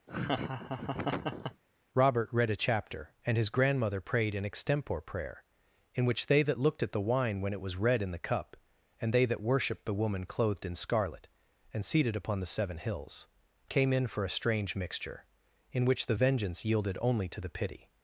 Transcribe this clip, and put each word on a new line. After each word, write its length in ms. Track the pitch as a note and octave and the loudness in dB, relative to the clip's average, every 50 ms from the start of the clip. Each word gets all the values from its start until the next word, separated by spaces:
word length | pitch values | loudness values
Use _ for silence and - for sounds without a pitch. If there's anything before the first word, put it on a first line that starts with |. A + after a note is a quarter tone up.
| _ - - - - - C#3+ - - - C3 A#2+ - - C3+ - - - C3 B2+ B2 D3 C3+ C3+ - D3+ - - - B2 - _ _ _ _ _ _ _ _ | _ -8 -6 -4 -2 -2 -2 -2 -2 -6 -6 -8 -6 -8 -8 -6 -6 -6 -6 -4 -4 -4 -4 -4 -6 -6 -8 -6 -10 -10 -10 _ _ _ _ _ _ _ _
Robert 360 | B2+ C3 C#3 B2+ A#2+ A2 - | 4 4 4 4 2 -2 0
read 160 | - A#2 A#2+ G#2+ | 2 2 2 2
a 80 | G#2 | 2
chapter, 560 | - - - A#2 G#2 - - - D#2+ D2+ - _ _ _ | 0 2 2 2 0 0 -4 -12 -12 -12 -14 _ _ _
and 100 | - A2+ | 0 2
his 140 | A2+ A2+ G2+ | 2 2 2
grandmother 500 | - B2+ C3 C#3 C#3 C3+ A#2+ G#2 G2 F#2+ | 2 4 4 4 4 2 0 0 -2 -4
prayed 340 | - - - A#2+ A2 G#2+ G2+ | -4 0 0 2 2 2 0
an 120 | G2+ G2 | -2 -4
extempore 560 | G2+ - - - - C#3+ D3 - - F#2+ D#2 | -2 -2 -2 0 0 0 0 0 -4 -4 -4
prayer, 420 | - - - F#2 D2+ B1+ - - _ _ _ _ _ _ _ _ _ _ _ | -4 -6 -6 -6 -6 -6 -10 -14 _ _ _ _ _ _ _ _ _ _ _
in 120 | - B2 | 0 2
which 200 | B2 A#2 - - | 2 2 0 2
they 160 | - C#3+ D3 | 4 4 4
that 160 | D3+ C#3+ C3+ - | 4 2 0 2
looked 240 | C3 D#3 - - | 0 0 2 0
at 100 | A#2+ G#2 | -4 -2
the 100 | - G#2+ | 0 -2
wine 400 | G2 G#2+ B2 C3+ B2+ A#2 G#2 G2 | 0 2 0 0 0 0 -2 -2
when 100 | F#2+ G2+ | -2 -2
it 80 | G2+ F#2+ | -4 -4
was 160 | F2+ G2 F2+ | -6 -6 -4
red 240 | F2+ G#2 A#2+ B2+ A#2 | 0 2 2 2 2
in 120 | G2+ F#2 | 2 0
the 60 | F2+ E2+ | 0 -2
cup, 380 | - - B2+ G2+ D#2+ _ - - _ _ _ _ _ _ _ _ | 0 -2 -2 -2 -2 _ -16 -20 _ _ _ _ _ _ _ _
and 140 | A#2+ A2+ | -2 2
they 140 | A2 B2 B2+ | 4 4 4
that 160 | A2 A2+ - | 4 2 0
worshipped 420 | G#2 A2+ C3 C3 - - A2 - _ | 2 0 2 2 2 -2 -4 -4 _
the 100 | - G2+ | -4 0
woman 300 | G2 A2 G#2+ G2+ F#2 F#2 | 0 0 0 0 -2 -4
clothed 400 | - - - A#2 G#2+ G2+ - - | -4 0 2 2 2 2 -2 -4
in 100 | F2 F2 | -4 -2
scarlet 540 | - - - A#2+ A2 G2+ E2+ C2+ - - _ _ _ _ _ _ _ _ - - | -2 -2 0 0 0 0 0 -4 -12 -18 _ _ _ _ _ _ _ _ -8 -6
and 100 | A2 G2+ | -2 0
seated 320 | - - D#3+ C#3 A#2+ G2+ | 2 2 4 2 2 0
upon 240 | G#2 - - G#2 G2 | -2 -2 -2 -2 -2
the 60 | F#2 | 0
seven 320 | - - - G#2 F2 F2 E2 | 0 0 0 0 -2 -4 -6
hills, 480 | - A#2 G2 E2 C#2 - - - - _ _ _ _ _ _ _ _ _ | -4 -4 -6 -6 -6 -6 -8 -8 -8 _ _ _ _ _ _ _ _ _
came 240 | - C#3 C3+ C3+ | 0 2 2 4
in 140 | C3 C3 B2+ | 2 2 0
for 180 | A2+ - A2 G2 | 0 0 -2 -2
a 60 | F2+ | 0
strange 440 | - - - A#2 A2 G#2+ G#2 F#2 - | -2 0 0 0 0 0 -2 -2 -2
mixture, 520 | G2 F#2 E2+ - - - D2+ - - - _ _ _ _ _ _ _ _ _ | -4 -4 -4 -4 -6 -6 -8 -10 -12 -18 _ _ _ _ _ _ _ _ _
in 140 | - B2+ B2 | -2 0 2
which 220 | B2 B2+ - - | 2 2 2 2
the 80 | - | 0
vengeance 540 | A2+ F#2+ B2+ C3 C3+ B2 G#2+ F#2 E2+ - - | 2 4 4 4 4 2 0 -2 -2 -2 0
yielded 320 | A2 A2 A2 G2 G2+ F#2 - | 2 2 2 2 0 -2 0
only 260 | - B2 B2 A2 F#2+ | 0 2 2 2 0
to 120 | F2+ - - | -2 -4 -6
the 100 | F#2 F2 | -8 -8
pity. 400 | _ - G#2+ - - - - _ _ _ | _ -4 -4 -4 -4 -10 -16 _ _ _